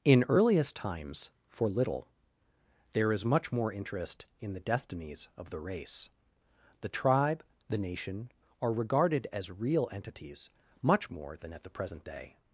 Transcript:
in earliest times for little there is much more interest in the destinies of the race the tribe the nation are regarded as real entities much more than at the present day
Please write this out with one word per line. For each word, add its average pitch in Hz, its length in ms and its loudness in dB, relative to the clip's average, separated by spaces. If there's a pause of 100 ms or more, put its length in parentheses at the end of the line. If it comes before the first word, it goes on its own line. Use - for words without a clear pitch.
in 131 260 10
earliest 180 460 4
times 80 540 -8 (180)
for - 220 0
little 92 380 -2 (880)
there 110 200 4
is 104 100 -2
much 135 280 0
more 117 200 0
interest 98 540 -8 (140)
in 101 140 -8
the 92 120 -10
destinies 85 720 -4
of - 140 -12
the 82 100 -8
race 85 480 -6 (720)
the 107 80 -6
tribe 139 560 2 (240)
the 104 160 0
nation 95 480 -8 (300)
are 120 100 2
regarded 135 640 2
as 95 180 -6
real 123 400 0
entities 87 600 -10 (300)
much - 280 4
more 76 260 -10
than 82 160 -12
at 80 120 -14
the - 120 -16
present 85 300 -6
day 69 320 -12 (160)